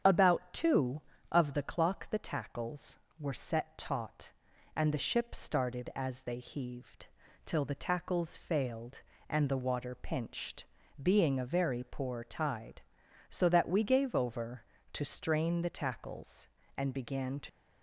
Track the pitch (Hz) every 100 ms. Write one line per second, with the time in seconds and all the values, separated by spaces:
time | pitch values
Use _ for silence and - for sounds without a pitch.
0 | 196 180 185 175 - - 330 247 123 147
1 | - - - 175 147 143 - - 165 190
2 | - 214 - 135 104 - 117 143 - -
3 | _ - 143 131 - 160 - - - 131
4 | 113 - - _ _ _ - - 156 147
5 | - 240 233 - - 143 127 123 120 -
6 | 131 123 - 123 - 147 123 123 - -
7 | - _ - - - 160 135 139 - 180
8 | - 175 165 - - 156 127 113 120 -
9 | - - - 151 143 135 127 123 123 127
10 | - 147 117 - - - - _ _ -
11 | 143 208 156 131 127 170 170 123 127 -
12 | 131 120 120 - 156 113 117 - - _
13 | _ - - - 175 170 - 202 214 262
14 | 269 147 123 120 117 120 - _ - -
15 | 143 - - 156 165 170 170 - 139 120
16 | - 90 - - - _ _ - 139 127
17 | 123 143 185 139 - _ _ _